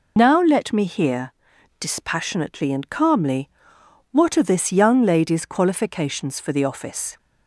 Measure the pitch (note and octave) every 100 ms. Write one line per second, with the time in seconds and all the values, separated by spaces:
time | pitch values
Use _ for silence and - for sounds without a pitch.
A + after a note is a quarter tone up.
0 | _ G#3+ A#3+ D#4+ F4 C#4+ - G#3+ G3 -
1 | D3+ B2 B2+ _ _ _ _ _ E3 -
2 | - E3 - F3 D3 - C#3+ C3+ - -
3 | D#4+ C#4+ D3 C3 C#3 _ _ _ _ _
4 | _ C4+ E4+ E4 F#3+ F#3 - F#3 G#3+ B3+
5 | A3 E3 D#3+ E3 - - F#3 F#3 G#3 -
6 | C#3+ - C#3 - - C#3+ C3+ - - -
7 | - - _ _